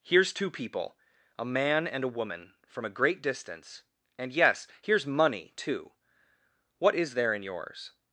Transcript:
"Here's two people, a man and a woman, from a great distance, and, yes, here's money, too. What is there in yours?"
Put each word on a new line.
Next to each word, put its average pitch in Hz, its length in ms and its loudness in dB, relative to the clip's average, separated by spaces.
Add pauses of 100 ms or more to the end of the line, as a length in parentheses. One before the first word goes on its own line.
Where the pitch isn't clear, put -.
"Here's 185 320 4
two 196 160 -4
people, - 480 -6 (400)
a 117 80 -4
man 143 400 0
and 131 180 -4
a 127 100 -2
woman, 95 420 -6 (100)
from 117 200 -8
a 101 120 -8
great 156 240 2
distance, 107 640 -8 (340)
and, 127 160 -8
yes, 143 340 4 (140)
here's 202 240 2
money, 139 500 2
too. 104 360 -4 (880)
What 190 160 6
is 151 200 -2
there 120 180 2
in 101 100 -4
yours?" - 500 -10 (200)